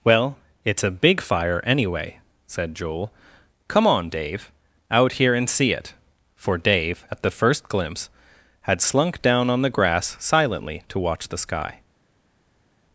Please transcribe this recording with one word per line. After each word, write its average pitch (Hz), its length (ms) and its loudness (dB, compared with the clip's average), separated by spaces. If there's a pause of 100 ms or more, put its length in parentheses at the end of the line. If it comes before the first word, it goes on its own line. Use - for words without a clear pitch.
"Well, 117 360 2 (260)
it's 104 200 0
a 98 80 0
big 165 280 2
fire, 87 460 -2
anyway," 92 520 -2 (280)
said 80 280 -6
Joel. 85 380 -6 (540)
"Come 220 200 2
on, 95 220 2
Dave, 80 440 -8 (380)
out 123 220 4
here 127 220 2
and 123 160 0
see 123 220 0
it," - 220 -8 (420)
for 95 200 -2
Dave, 87 540 2
at - 120 -10
the - 80 0
first - 400 0
glimpse, 87 400 -4 (520)
had 95 200 0
slunk 160 400 0
down 123 260 2
on 123 140 0
the 135 140 -2
grass 87 440 0
silently 90 680 -2
to 98 100 -4
watch 85 280 -2
the 82 100 -8
sky. - 420 -6 (1160)